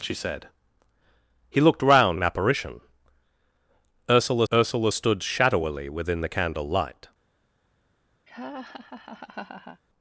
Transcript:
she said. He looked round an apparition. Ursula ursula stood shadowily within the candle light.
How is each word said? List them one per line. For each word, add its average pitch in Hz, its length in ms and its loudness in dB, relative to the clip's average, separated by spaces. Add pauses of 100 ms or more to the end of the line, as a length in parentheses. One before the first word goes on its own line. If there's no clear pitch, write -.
she - 100 -8
said. 82 340 -8 (1000)
He 135 120 2
looked 156 220 4
round 123 360 6
an 92 80 -2
apparition. 90 580 -2 (1300)
Ursula 120 420 4
ursula 113 380 2
stood 104 320 -2
shadowily 80 680 -2
within 82 320 -4
the 80 80 -4
candle 78 400 -4
light. 80 400 -4 (3000)